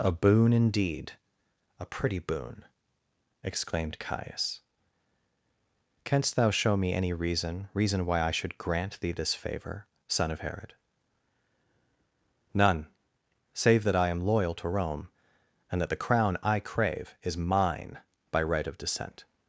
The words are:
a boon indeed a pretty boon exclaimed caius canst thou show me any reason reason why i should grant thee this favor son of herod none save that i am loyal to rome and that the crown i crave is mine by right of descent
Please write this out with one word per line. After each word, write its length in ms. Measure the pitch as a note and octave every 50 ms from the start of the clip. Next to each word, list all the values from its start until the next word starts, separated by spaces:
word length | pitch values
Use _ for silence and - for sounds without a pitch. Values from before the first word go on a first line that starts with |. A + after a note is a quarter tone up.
| -
a 80 | F#2+
boon 400 | F2 - - G2+ G#2 A2+ A2+ A#2
indeed 600 | A#2 A#2 A#2 A2+ G#2 G#2 G2 F2+ D#2 C#2 - - - _ _ _ _ _ _ _ _ _ _ _ _ _
a 60 | -
pretty 320 | - - - - B2 G2+
boon 480 | F2+ - - E2 D2 B1+ A#1+ - G2+ - _ _ _ _ _ _ _ _ _ _ _ _ _ _ _ -
exclaimed 560 | G2 - - - - - E2 E2 D#2 D#2 -
caius 640 | - - - - - - - - - - - - _ _ _ _ _ _ _ _ _ _ _ _ _ _ _ _ _ _ _ _ _ _ _ _ _ _ _ _ _
canst 320 | - C#3+ C#3 C3+ - -
thou 140 | - A#2+ A2
show 260 | G2+ - - A2+ G#2
me 160 | G2 F#2+ F2+ F#2
any 180 | F#2 F#2+ F2+
reason 560 | F2 E2 E2+ E2+ F2 - - E2 E2+ F#2 G2+ - _
reason 320 | G2 G#2+ G2+ G2+ F#2 F2+
why 160 | F2 F2 E2+
i 100 | D#2+ E2
should 260 | D#2+ - - E2+ -
grant 440 | _ - F2+ E2+ E2+ F#2 F#2+ - -
thee 100 | - F2
this 240 | E2 D#2 D#2+ - -
favor 520 | - - - - - - E2 F2 G2+ - _ _ _ _
son 240 | - - - F2 D#2+
of 80 | D#2+ -
herod 340 | - E2 - F2 - - - _ _ _ _ _ _ _ _ _ _ _ _ _ _ _ _ _ _ _ _ _ _ _ _ _ _ _ _ _ _ _ _ _ _ _ -
none 340 | G2+ G2+ G2+ F2 D#2 D#2 - _ _ _ _ _ _ _ _ _ _ _ _ _
save 300 | - - A#2+ A2+ A2+ G#2
that 120 | G#2 F#2
i 120 | F2+ F2+
am 140 | F2 F2 F2
loyal 320 | F2 G2 A2 A2 F#2+ E2+ E2+
to 140 | - - E2+
rome 400 | F2+ G2+ F2+ D#2+ D#2 D2 G2 - _ _ _ _ _ _ _ _ _ _ _ _
and 120 | - F2+
that 80 | E2 -
the 80 | -
crown 400 | - - - B2 A#2 A2 G2+ F2+ - -
i 180 | G#2+ G#2+ G#2
crave 560 | - - - - A2 F2+ - - - - - _ -
is 120 | F2+ D#2
mine 640 | E2+ E2+ F2 F#2 G2 F#2+ F2 D2+ - - - - - _ _ _ _ _ _
by 100 | - D#2+
right 260 | D#2+ D#2 E2 D#2 D2
of 100 | D2 C#2
descent 480 | - - - - - - - - - - _ _ _ _